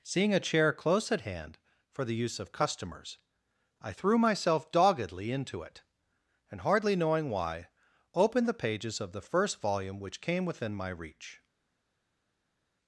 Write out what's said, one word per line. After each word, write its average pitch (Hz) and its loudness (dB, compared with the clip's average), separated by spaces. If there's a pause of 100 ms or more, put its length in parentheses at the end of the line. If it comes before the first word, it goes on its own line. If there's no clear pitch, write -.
Seeing 208 2
a 180 4
chair 156 4
close 190 0
at 214 -2
hand, 80 -8 (320)
for - -4
the 113 -2
use 117 -2
of 98 -8
customers, - -6 (640)
I 110 -8
threw 208 2
myself 185 2
doggedly 117 4
into 127 -4
it, - -18 (680)
and, 98 -12
hardly 202 4
knowing 160 2
why, 85 -2 (460)
opened 226 4
the 240 -2
pages 110 -4
of 95 -6
the 101 -6
first 196 -2
volume 98 -2
which 95 -10
came 180 -2
within 120 -4
my 95 -4
reach. 82 -12 (1500)